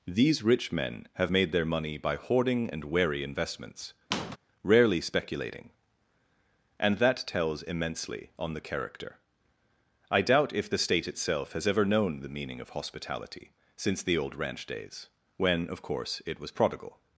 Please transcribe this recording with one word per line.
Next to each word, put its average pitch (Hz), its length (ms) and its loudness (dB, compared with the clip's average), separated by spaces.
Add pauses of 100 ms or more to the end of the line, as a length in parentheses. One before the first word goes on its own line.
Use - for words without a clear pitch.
These 117 340 4
rich 117 300 2
men 64 420 -4
have 90 180 0
made 92 220 4
their 85 140 2
money 80 320 -2
by 73 180 -2
hoarding 123 540 0
and 78 140 -6
wary 73 400 0
investments, - 720 -8 (680)
rarely 104 360 6
speculating; - 720 -4 (1080)
and 104 180 2
that 127 300 2
tells 80 360 -2
immensely 82 760 -6
on 80 160 -4
the 78 60 -6
character. - 580 -8 (920)
I 101 120 6
doubt 131 320 4
if 98 160 -2
the 98 100 0
State 87 300 2
itself 71 440 -4
has 82 140 -2
ever 101 180 4
known 98 360 2
the 69 80 -10
meaning 67 320 -8
of 60 80 -12
hospitality - 840 -8 (240)
since 98 260 -2
the 87 160 2
old 69 200 -2
ranch 69 280 -6
days, 53 440 -12 (260)
when, 87 340 2
of 90 120 -8
course, - 440 -6
it 80 140 -6
was 73 140 -10
prodigal. - 480 0 (160)